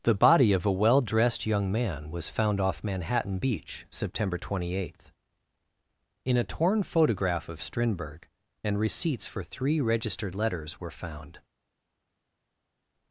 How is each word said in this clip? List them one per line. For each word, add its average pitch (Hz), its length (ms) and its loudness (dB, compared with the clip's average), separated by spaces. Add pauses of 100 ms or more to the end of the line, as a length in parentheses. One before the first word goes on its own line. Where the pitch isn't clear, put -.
The 113 120 4
body 127 360 6
of 92 140 2
a 104 60 4
well 107 300 4
dressed 113 440 0
young 101 260 2
man 85 380 -2
was 85 220 -4
found 107 280 0
off 95 240 0
Manhattan 98 540 -2
Beach, 101 540 -4
September 95 480 -2
twenty 90 340 -4
eighth. - 380 -6 (1120)
In 123 120 2
a 120 60 2
torn 196 380 0
photograph 98 680 2
of 82 140 -8
Strindberg 80 640 -2 (360)
and 104 160 0
receipts 110 480 0
for - 160 -6
three 147 360 -2
registered 113 560 -2
letters 95 460 -4
were 85 100 -6
found. 76 500 -10 (1700)